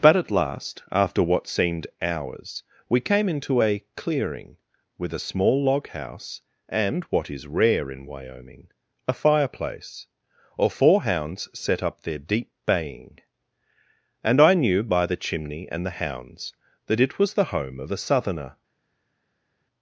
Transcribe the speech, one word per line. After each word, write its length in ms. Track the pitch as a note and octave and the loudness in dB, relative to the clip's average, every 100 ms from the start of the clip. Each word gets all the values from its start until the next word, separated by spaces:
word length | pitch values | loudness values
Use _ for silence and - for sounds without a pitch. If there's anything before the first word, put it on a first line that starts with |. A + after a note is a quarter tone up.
But 160 | D3+ F3+ | 6 6
at 140 | - | 0
last, 500 | G2 C#2+ C#2 - - - | 0 0 -4 -12 -16 -2
after 300 | G2 G2 - | 2 2 2
what 260 | E2+ F2 - | 2 2 0
seemed 380 | - F2+ E2+ D2 _ | 0 0 0 -8 _
hours, 640 | E2+ E2+ C2+ - - - _ _ _ | -4 -4 -6 -10 -14 -16 _ _ _
we 100 | B2 | -2
came 300 | - G3+ G#3 | 2 0 2
into 320 | D3+ - B2+ | -2 0 2
a 240 | A2 G2+ _ - | 2 0 _ -10
"clearing" 580 | - D3+ F#2 C2 G1+ - _ _ _ - | -4 -2 -2 -4 -12 -20 _ _ _ -6
with 160 | F2 | -6
a 140 | D#2 - | -4 -6
small 340 | F#2 G2 C3+ | 2 2 4
log 260 | C3+ C#3 - | 2 0 -4
house 520 | D#2+ B1 B1+ - - _ _ _ | -10 -10 -12 -14 -18 _ _ _
and, 340 | G#2 G2+ D#3 - | -2 0 -2 0
what 240 | F2 D2 | -2 0
is 180 | C#2 C#2+ | -8 -4
rare 440 | E2 A2+ F#2 C#2 | 2 2 2 -2
in 140 | C2 C2+ | -10 -12
Wyoming, 600 | C#2 C2 B1+ B1+ A#1+ - _ _ _ - | -12 -12 -16 -18 -20 -20 _ _ _ -6
a 60 | |
fireplace. 920 | C3+ D#3 D3+ C#3 - D2 G#1 - - - _ _ _ _ - | 0 2 2 0 -4 -8 -8 -14 -18 -20 _ _ _ _ 0
or 120 | G#2+ | 0
four 340 | - C#3 F#3+ | 6 6 6
hounds 440 | B2+ F2 D2+ F#2 - | 2 0 -2 -8 -12
set 280 | - - F#2 | -8 -2 0
up 200 | F2 - | -2 -4
their 180 | - D2+ | -8 -8
deep 320 | D2+ A2 - _ - | -2 -4 -4 _ -2
baying, 540 | F#2 D#2 B1 B1+ - _ _ _ _ _ _ _ _ _ _ | 0 -2 -10 -18 -20 _ _ _ _ _ _ _ _ _ _
and 200 | - C3 | 2 6
I 120 | D#3 | 6
knew 300 | F#3+ B2 F#2 | 6 4 2
by 220 | A2+ F2+ F2 | 2 0 2
the 100 | F2+ | -2
chimney 540 | - E2 D2+ D2+ F2+ | -4 -6 -6 -10 -8
and 140 | E2+ F2+ | -6 -6
the 140 | - | -4
hounds 540 | D#2 B1+ B1+ - - _ _ _ - | -6 -6 -12 -16 -18 _ _ _ -2
that 120 | A2 | 2
it 180 | C3+ - | 2 2
was 180 | G3 - | 0 0
the 200 | F#3 F2 | 0 -2
home 240 | C2+ C2 | -4 -8
of 120 | D2+ | -6
a 60 | F#2+ | -6
Southerner. 600 | - C3+ G#2 E2+ C2+ - _ _ _ _ _ _ _ _ _ _ _ _ | 0 0 0 -6 -8 -16 _ _ _ _ _ _ _ _ _ _ _ _